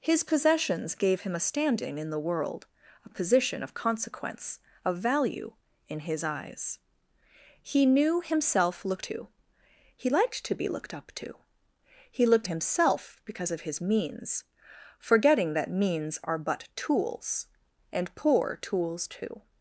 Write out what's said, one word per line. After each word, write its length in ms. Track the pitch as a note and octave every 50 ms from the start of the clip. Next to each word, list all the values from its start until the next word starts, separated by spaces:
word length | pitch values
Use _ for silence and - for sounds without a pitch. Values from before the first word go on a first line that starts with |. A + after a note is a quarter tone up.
| -
His 200 | - E4 D#4 -
possessions 720 | - D#4+ D4 D4+ D#4 E4 D#4 - - F3+ E3 - D#3+ -
gave 260 | _ G3+ F#3+ F#3+ F3+
him 140 | - G3 F3
a 40 | E3
standing 600 | - - - C#4+ D4+ D4+ A#3+ - - C#3+ C#3+ D3
in 100 | D#3 D#3
the 160 | D#3 D3+ D3+
world 400 | E3+ F3 D#3+ D3 - - - - _ _ _ _ - - _ _
a 40 | -
position 520 | _ - F3+ F3 A#3 C4 B3+ - - D3
of 140 | C#3 C3+ _
consequence 840 | - - A3+ A3+ A3 - - - - - - - - - - - - _ _ _ _ _
of 140 | F3+ F3+
value 560 | F3 G3+ A#3+ C4+ D4+ C#4 G3 - - - - _ _ _ _ _ _ _
in 120 | _ D#3+ D#3
his 240 | D3 E3+ D#3+ D3+ E3
eyes. 560 | D#3 D3+ C#3+ - - - - - - - _ _ _ _ _ _ _ _ _ _ _ _ - - - _ _
He 240 | _ - - C#4 C#4
knew 360 | C4 C4 C#4 D4 D#4 E4+ F4
himself 600 | - - E4 D#4 C4+ - - G3 F3 F3 F3+ - -
looked 220 | G3 F#3+ -
to; 260 | - - - - - - _ _ _ _ _ _ _ _ _ _ _ _ _
he 140 | _ - B3+
liked 340 | B3 E4 A#4 B4 - - -
to 100 | - -
be 120 | - D3+
looked 280 | - - - - - -
up 160 | D3 - - _
to; 180 | - - C#2+ - - _ _ _ _ _ _ _ _ _ _ - - - _
he 160 | _ - A#3+
looked 240 | A3+ A3+ A3 A3
himself 760 | F#3 E3+ E3 - - - - E4+ C#4 E3+ D3 - - - _ _
because 240 | - G#3+ - F3+ D#3
of 120 | E3+ D#3
his 200 | - D#3+ C#3+ -
means, 600 | F3 F#3+ A3 A3 F3 C#3+ - - - - - - - _ _ _ _ - - - - - - _
forgetting 540 | - - A3+ A3 A3 C#4+ D4+ B3 F3+ D#3 D3+
that 180 | D#3 - -
means 480 | F3 F#3+ G3+ F#3+ E3+ D#3 D3+ D#3 D#3 - -
are 140 | D#3+ D#3+
but 300 | D#3+ D3+ D#3+ D3+ - - - _
tools, 720 | - - - D4 A#3 - - - - - - - - - _ _ _ _ _ _ _ _ _
and 220 | - F3+ F3+ - _
poor 460 | - - D4+ C#4 G3 - - - -
tools 460 | - - - F#3 E3+ E3 E3+ F3 -
too. 340 | - - - - - - G#3 _ _ _ _